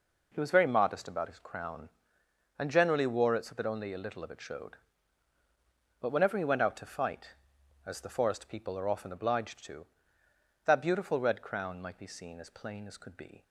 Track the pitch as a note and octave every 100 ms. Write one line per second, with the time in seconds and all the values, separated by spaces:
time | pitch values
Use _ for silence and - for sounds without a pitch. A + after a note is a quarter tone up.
0 | _ _ _ - D3 F#3 D#3+ A#2+ G2 -
1 | - F2 E2+ E2 - F#2 E2+ D#2+ - _
2 | _ _ _ _ _ - C#3+ D#3 F3 D3+
3 | C3+ A#2 A#2+ A2+ - - A2 A2 G#2 F#2+
4 | G2+ F#2 D#2 C#2 - D#2+ - - _ _
5 | _ _ _ _ _ _ _ _ _ _
6 | B2 D3 G3 G#3 D3+ C3 A2 - G#2 -
7 | B2+ - - - _ _ _ _ - -
8 | - - A#2 G2 - A2+ - F#2 G2 G2+
9 | F#2+ F2+ A2+ A#2+ A2 - - D2 E2 _
10 | _ _ _ _ _ _ - D3 D#3 F#3
11 | F#3+ D3 B2 G#2+ - G#2 F#2+ F2+ F#2 F2
12 | F#2+ - F2 E2+ E2+ - A2 G#2 G#2 -
13 | G2 F2+ - - _